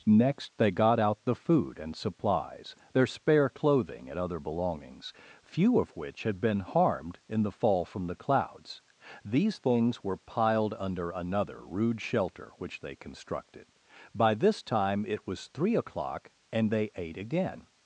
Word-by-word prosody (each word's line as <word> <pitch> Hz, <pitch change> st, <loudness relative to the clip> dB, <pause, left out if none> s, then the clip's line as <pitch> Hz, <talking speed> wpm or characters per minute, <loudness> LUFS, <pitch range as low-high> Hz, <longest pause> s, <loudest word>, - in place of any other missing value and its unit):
Next 120 Hz, +6 st, +5 dB
they 110 Hz, -3 st, +5 dB
got 110 Hz, +5 st, +5 dB
out 105 Hz, 0 st, +1 dB
the 125 Hz, -, +2 dB
food 165 Hz, +6 st, +2 dB
and 80 Hz, 0 st, -9 dB
supplies, -, -, -3 dB, 0.2 s
their 130 Hz, 0 st, +5 dB
spare 150 Hz, +1 st, +4 dB
clothing 135 Hz, -, +1 dB
and -, -, -9 dB
other 90 Hz, -1 st, -3 dB
belongings, 80 Hz, 0 st, -6 dB, 0.3 s
few 220 Hz, +8 st, +3 dB
of -, -, 0 dB
which -, -, -9 dB
had 105 Hz, -5 st, -2 dB
been 105 Hz, -3 st, +2 dB
harmed 85 Hz, -2 st, +1 dB
in 110 Hz, 0 st, +1 dB
the 105 Hz, -, -2 dB
fall 90 Hz, -1 st, +2 dB
from 95 Hz, -5 st, -7 dB
the 90 Hz, -, -6 dB
clouds. -, -, -2 dB, 0.4 s
These 145 Hz, -, +1 dB
things 120 Hz, -2 st, +2 dB
were 95 Hz, -1 st, -3 dB
piled 110 Hz, -2 st, +1 dB
under 90 Hz, -3 st, -4 dB
another 90 Hz, -3 st, -3 dB
rude 110 Hz, -, -1 dB
shelter -, -, -2 dB
which -, -, -9 dB
they -, -, -11 dB
constructed. -, -, -11 dB, 0.5 s
By 110 Hz, -1 st, +5 dB
this 205 Hz, -, +3 dB
time 100 Hz, -2 st, 0 dB
it 105 Hz, -, -5 dB
was 95 Hz, -2 st, -7 dB
three -, -, 0 dB
o'clock, -, -, -4 dB, 0.2 s
and 110 Hz, -1 st, +1 dB
they 110 Hz, -1 st, +1 dB
ate 80 Hz, 0 st, -8 dB
again. 140 Hz, -, -3 dB
105 Hz, 160 wpm, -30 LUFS, 90-120 Hz, 0.5 s, Next